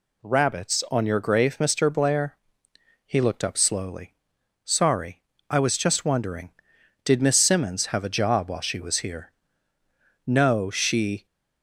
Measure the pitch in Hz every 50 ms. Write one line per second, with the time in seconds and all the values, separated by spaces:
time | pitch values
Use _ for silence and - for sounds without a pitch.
0 | _ _ _ _ - 104 120 135 147 139 113 90 92 - - - - - 135 120
1 | 110 107 107 104 101 - 104 113 120 135 - - 151 147 - - 156 151 151 151
2 | 143 143 147 147 143 147 _ _ _ _ _ _ _ _ _ _ _ _ _ _
3 | _ _ - 135 127 117 104 _ - 95 - - - - 110 98 95 92 90 87
4 | 90 - _ _ _ _ _ _ _ _ _ _ _ - - - 175 156 131 92
5 | 82 87 90 _ _ _ _ _ _ _ 147 147 139 127 - - - 170 - -
6 | - 156 139 123 110 95 87 85 85 90 _ _ _ _ _ _ _ _ _ _
7 | _ - 135 123 135 135 135 - - - 190 180 135 92 90 98 - - - 104
8 | 95 98 95 - 104 104 120 104 87 90 90 85 - - - 95 90 87 - -
9 | - 98 85 82 - _ _ _ _ _ _ _ _ _ _ _ _ _ _ _
10 | _ _ _ _ _ - 123 135 143 135 120 107 95 98 - - - - 117 117
11 | 107 101 101 101 _ _ _ _ _ _ _ _